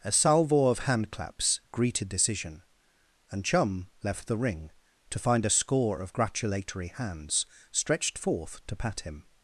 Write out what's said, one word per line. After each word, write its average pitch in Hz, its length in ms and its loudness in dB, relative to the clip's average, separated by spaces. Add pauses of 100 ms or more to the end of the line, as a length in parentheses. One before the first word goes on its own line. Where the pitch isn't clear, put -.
A 110 80 -4
salvo 151 580 6
of 120 100 2
handclaps - 800 0 (120)
greeted 117 380 0
decision. 95 540 -2 (680)
And 98 140 -6
Chum 98 440 0 (140)
left 101 240 -4
the 113 100 0
ring, 85 340 -4 (400)
to - 80 -4
find 120 260 2
a 104 100 2
score 113 460 0
of 95 120 -8
gratulatory 98 760 -4
hands 82 560 -4 (260)
stretched - 460 -2
forth - 500 -6
to - 80 -6
pat - 260 -6
him. 76 280 -12 (140)